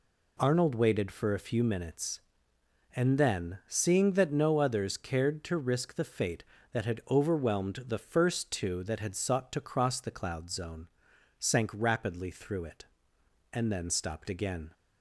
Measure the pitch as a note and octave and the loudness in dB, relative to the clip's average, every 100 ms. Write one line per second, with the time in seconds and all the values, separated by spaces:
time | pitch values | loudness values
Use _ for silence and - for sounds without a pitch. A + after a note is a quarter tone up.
0 | _ _ _ - C3+ E3 E3+ A#2 A#2 G#2 | _ _ _ 0 2 4 4 4 4 4
1 | G2 - G#2+ G2+ - A#2 A#2+ F#2+ E2+ - | 0 -2 0 0 0 0 2 0 -6 -8
2 | - - _ _ _ _ _ _ _ - | -8 -8 _ _ _ _ _ _ _ 0
3 | B2+ C3+ C#3 F#2 F2 F#2+ _ - - F3+ | 2 4 4 2 -4 -10 _ -2 4 4
4 | G3+ F#3+ F3 D3 D#3 D3+ C#3+ A2 G2 - | 4 4 2 4 4 4 2 2 -2 -6
5 | - C3 C#3 D3+ - F3 B2 B2 - - | -2 0 0 -2 -4 -2 0 -2 -2 -6
6 | D#3 - F#2+ E2 - - _ A#2+ G#2+ A2+ | -6 -2 -4 -4 -14 -20 _ -4 -2 -4
7 | - C3+ D3 D#3+ B2 G2+ F#2+ G2+ B2 A2 | 2 2 4 2 2 0 -2 -6 -6 -6
8 | - E3+ F3 - - - G2+ F2+ F#2 G#2+ | 0 2 2 0 -6 -4 -2 -2 -4 -4
9 | G#2 - - C3 C3 D3 - - B2+ B2 | -4 -4 0 0 -2 -8 -4 0 0 -2
10 | - - F2+ E2 E2+ - E2+ E2 E2+ _ | -8 -6 -6 -6 -8 -8 -8 -12 -14 _
11 | _ _ _ _ - B2+ A2 G#2 A#2 A2 | _ _ _ _ 0 2 0 0 0 2
12 | G2+ F2 F#2 - - G2 E2 - - _ | -2 -6 -8 -10 -6 -6 -6 -14 -20 _
13 | _ _ _ _ _ A#2+ A#2 F#2+ E2+ - | _ _ _ _ _ -4 -2 -2 -2 -4
14 | - D#2 - F2+ G2+ F2 D#2 _ _ _ | -4 -8 -8 -6 -4 -6 -10 _ _ _